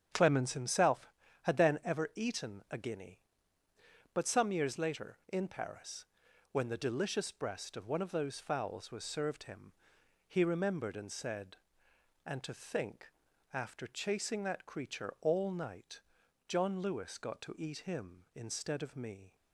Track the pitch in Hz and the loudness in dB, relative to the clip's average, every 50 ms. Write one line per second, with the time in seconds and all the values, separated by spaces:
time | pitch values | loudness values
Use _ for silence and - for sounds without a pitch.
0 | _ _ - - 180 156 143 135 127 131 - 139 123 120 - - 180 156 123 - | _ _ 6 8 8 10 10 6 4 2 -2 -4 -2 0 4 6 8 6 6 4
1 | - - _ _ _ - - _ - - 147 127 170 156 147 151 - 196 160 151 | -2 -20 _ _ _ -20 -20 _ 0 0 6 8 6 6 6 4 0 -2 0 0
2 | 160 - _ - 220 240 226 - - 117 101 98 - _ - 127 - 123 110 98 | -2 -2 _ -2 -2 -2 -2 -2 -6 -6 -8 -12 -10 _ -8 -6 -4 -6 -6 -6
3 | 95 90 92 _ _ _ _ _ _ _ _ _ _ _ _ _ - - - - | -10 -14 -16 _ _ _ _ _ _ _ _ _ _ _ _ _ -20 -20 -20 -20
4 | - _ _ 175 165 - - 247 226 208 196 170 147 135 120 - 160 160 151 - | -20 _ _ -2 0 4 4 4 4 4 4 2 2 2 2 0 -2 -2 -2 -4
5 | - - - _ _ - - 190 196 180 - - - - - - - - - - | -8 -12 -12 _ _ -4 -2 -2 -2 -2 -4 -6 -6 -6 -6 -12 -12 -12 -12 -14
6 | - _ _ _ _ - _ - _ _ - 139 127 117 117 110 - 127 113 139 | -14 _ _ _ _ -20 _ -20 _ _ 0 0 0 0 -2 0 0 0 2 2
7 | 196 202 - 208 - - - _ 139 113 95 - - - - 117 95 107 143 170 | 0 0 0 -2 -2 -4 -6 _ -4 -4 -4 -6 -10 -10 -10 -10 -4 -2 -2 -2
8 | 190 175 180 165 147 143 135 - - - 156 135 110 98 98 98 - - - 110 | -2 0 0 0 0 -2 -4 -8 -4 -2 0 0 0 -2 -4 -8 -10 -10 -10 -8
9 | - - - 151 147 151 143 - - - 101 92 98 98 _ _ _ - _ _ | -8 -6 -2 -2 -2 -2 -2 -4 -10 -14 -12 -14 -16 -20 _ _ _ -20 _ _
10 | _ _ _ _ _ _ - 190 175 170 170 170 185 202 190 160 120 104 95 104 | _ _ _ _ _ _ 4 4 4 6 4 2 2 2 2 0 -2 -2 -2 -4
11 | 104 101 - - - 123 110 101 101 95 - _ _ _ _ _ _ _ _ _ | -6 -6 -8 -6 -4 -4 -4 -4 -6 -10 -14 _ _ _ _ _ _ _ _ _
12 | _ _ _ _ _ - 143 131 - - 123 - - - - 214 139 101 - - | _ _ _ _ _ -6 -6 -4 -4 -8 -10 -10 -10 -2 -2 0 0 -2 -6 -14
13 | - - _ _ _ _ _ _ _ _ - 135 120 107 - - 131 - - - | -20 -20 _ _ _ _ _ _ _ _ -4 -4 -4 -4 -8 -10 -10 -8 -8 -4
14 | - 208 202 208 - - 226 208 196 196 180 - - - - 165 131 - - - | -2 -2 -2 -2 -2 -2 -2 -2 0 -2 -4 -4 -8 -8 -6 -6 -6 -6 -6 -6
15 | 107 101 - _ - 156 165 190 196 196 185 175 160 113 95 92 - _ - - | -6 -6 -6 _ 4 4 4 4 2 0 0 -2 -4 -4 -6 -10 -14 _ -20 -20
16 | _ _ _ _ _ _ _ _ _ - - 175 185 196 196 185 180 202 175 113 | _ _ _ _ _ _ _ _ _ 0 2 2 4 4 2 0 0 -2 -2 -2
17 | 90 - - - - 120 - - - - - - 160 156 147 - - 190 180 139 | -4 -6 -10 -6 -6 -6 -6 -6 -10 -12 -8 -6 -6 -6 -6 -6 -6 -4 -4 -4
18 | 98 90 87 90 87 _ _ - 113 110 - - - - 147 143 156 131 - 135 | -6 -8 -14 -18 -20 _ _ -10 -8 -6 -6 -6 -2 -4 -2 -2 -4 -6 -6 -8
19 | 120 110 101 98 98 92 _ _ _ _ | -6 -6 -8 -10 -14 -20 _ _ _ _